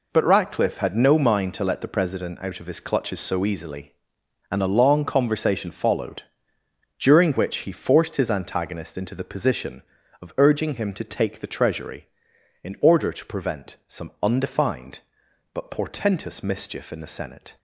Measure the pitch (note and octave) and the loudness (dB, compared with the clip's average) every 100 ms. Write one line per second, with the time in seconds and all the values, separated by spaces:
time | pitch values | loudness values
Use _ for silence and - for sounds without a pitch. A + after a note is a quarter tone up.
0 | _ D#3+ D#3+ G3 F#3 - G2+ - G2 G2+ | _ 0 4 2 2 0 0 0 -2 2
1 | C3+ D#3 C3 G#2 F#2+ - F#2+ F2 - - | 4 4 4 2 0 -2 -2 -2 -4 -2
2 | F#2 F2+ F2 - F#2+ - F2 E2+ - A2 | -2 -4 -6 -6 -8 -8 -8 -8 -2 -4
3 | - F#2 - F#2 G2+ F#2+ D#2+ D2 C#2+ _ | -2 -4 -2 0 0 -2 -6 -10 -14 _
4 | _ _ _ _ _ G2 F#2+ G#2 C3+ D3 | _ _ _ _ _ -2 2 4 4 4
5 | D3 C3+ B2 A2 A2 G2 E2+ - A#2 F2 | 2 0 0 0 0 0 -6 -2 0 0
6 | B1+ - - _ _ _ _ _ _ _ | -4 -12 -18 _ _ _ _ _ _ _
7 | C3 D3+ F3+ A#2+ G2+ - - - - C#3+ | 6 6 6 2 0 -2 -8 -6 4 4
8 | D#3+ - A2+ G2+ F2+ - E2 E2 E2 - | 4 0 0 0 0 -4 -4 -8 -8 -8
9 | F#2 F2 F2+ G2 B2+ B2 D2 C2 _ _ | -8 -8 -8 0 0 0 -4 -10 _ _
10 | _ _ F2 - C#3+ C#3+ D#3 A#2+ G#2 F#2+ | _ _ -6 4 4 4 -2 -2 -4 -4
11 | A2 - A3 - - - A#2 F2+ B1 C2+ | -6 0 0 0 -8 2 2 2 -8 -12
12 | _ _ _ _ _ _ - - D3+ E3+ | _ _ _ _ _ _ -12 4 6 6
13 | G2 - - G2+ F2+ D2+ - - _ - | 2 -4 -8 -4 -4 -6 -12 -20 _ -10
14 | E2 _ G#2 B2 B2+ - C3+ C2+ C2 - | -10 _ 0 2 0 0 -2 -4 -12 -18
15 | _ _ _ _ _ E2+ - - F#2+ - | _ _ _ _ _ -10 -8 -6 -4 0
16 | - F3+ E2+ - G2 F#2+ - - - D#2+ | 0 0 -4 -6 -4 -4 -4 -8 -10 -10
17 | D#2 - C2+ C2 - - | -4 -4 -6 -10 -14 -12